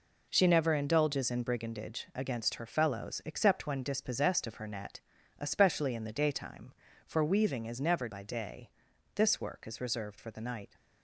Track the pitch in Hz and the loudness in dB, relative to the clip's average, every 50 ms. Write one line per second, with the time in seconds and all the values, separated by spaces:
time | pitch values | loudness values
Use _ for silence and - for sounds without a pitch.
0 | _ _ _ _ _ _ - - 185 175 175 165 151 165 156 147 143 143 165 160 | _ _ _ _ _ _ 2 4 6 8 6 6 6 4 2 2 2 4 6 6
1 | 156 151 143 139 127 - 123 123 120 123 123 113 - 113 113 110 110 110 117 - | 6 4 2 0 0 0 0 0 0 0 -2 -2 -2 -6 -6 -6 -6 -6 -8 -10
2 | - - _ - 135 135 123 117 113 - - - 117 - - 151 160 151 120 107 | -12 -8 _ -6 -4 -2 -4 -2 -2 -4 -4 -4 -10 -2 2 2 2 2 2 -2
3 | 90 - - - - - - - - 208 185 - - 151 139 139 127 - 139 - | -4 -6 -8 -8 -8 -8 -6 4 4 4 4 4 -2 -4 -4 -2 -2 -2 -4 -4
4 | _ - 120 117 143 175 180 - - 117 - - 110 104 107 98 101 - - - | _ -6 0 2 2 2 2 0 -4 -6 -8 -8 -8 -8 -6 -8 -8 -8 -12 -14
5 | _ _ _ _ _ _ _ _ 143 - - - 202 180 - - 151 135 120 113 | _ _ _ _ _ _ _ _ -6 -6 4 4 4 4 4 0 -2 -2 -2 -2
6 | 110 110 110 - 151 147 139 - - - - - 120 - - _ _ - - - | -6 -4 -2 0 0 0 0 -2 -8 -10 -12 -14 -16 -18 -20 _ _ -20 -20 -20
7 | _ _ - 160 151 151 190 214 220 185 143 117 113 113 120 120 139 165 175 135 | _ _ 0 0 2 4 4 4 4 2 2 -2 -4 -4 -4 -2 0 0 2 0
8 | 127 110 104 101 101 104 - 117 107 90 60 - 120 - _ _ _ _ _ _ | -2 -6 -6 -8 -8 -6 -4 -4 -4 -6 -8 -12 -16 -18 _ _ _ _ _ _
9 | _ _ _ - 220 214 - - 110 95 - - - 117 110 - 127 120 - 120 | _ _ _ 2 2 2 2 -2 -2 -6 -6 -8 -12 -12 -8 -6 -4 -4 -4 -4
10 | 107 104 104 - - 117 107 110 110 123 123 110 101 _ _ _ _ _ _ _ | -4 -8 -10 -10 -12 -12 -8 -6 -6 -6 -6 -6 -10 _ _ _ _ _ _ _